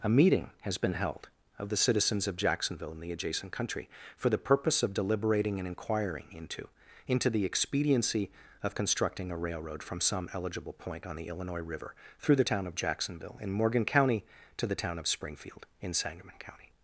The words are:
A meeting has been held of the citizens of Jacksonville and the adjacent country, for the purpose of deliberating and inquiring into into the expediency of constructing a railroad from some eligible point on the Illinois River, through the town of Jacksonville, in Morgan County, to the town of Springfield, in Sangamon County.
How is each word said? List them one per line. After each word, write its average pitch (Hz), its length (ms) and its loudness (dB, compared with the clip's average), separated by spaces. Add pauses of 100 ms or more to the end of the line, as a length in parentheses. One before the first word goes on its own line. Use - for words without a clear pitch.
A 107 60 2
meeting 123 400 6 (120)
has 98 180 -4
been 92 160 2
held 85 340 -4 (300)
of 104 100 -6
the 101 80 0
citizens 107 500 2
of 95 80 -2
Jacksonville 85 560 -2
and 80 100 -10
the 85 100 -6
adjacent 85 400 -4
country, - 360 -4 (300)
for 123 140 2
the 110 60 4
purpose - 440 4
of 98 140 0
deliberating 104 640 2
and 90 80 -4
inquiring 90 640 -4
into - 360 -10 (400)
into 127 220 2
the 110 160 2
expediency 123 880 2 (320)
of 101 120 -2
constructing 95 560 0
a 85 60 -4
railroad 82 460 -4
from 87 160 -6
some 90 340 0
eligible 87 380 -6
point - 340 -10
on 85 100 -8
the 82 120 -8
Illinois 87 320 -6
River, 82 340 -8 (260)
through - 160 6
the 131 100 4
town 98 240 0
of 85 80 -8
Jacksonville, - 640 -4
in 101 100 -6
Morgan 113 360 2
County, 131 400 4 (320)
to - 80 -2
the 98 100 -2
town 85 220 -4
of 78 100 -6
Springfield, - 580 -8 (140)
in 90 120 -4
Sangamon 85 460 -6
County. - 340 -18 (120)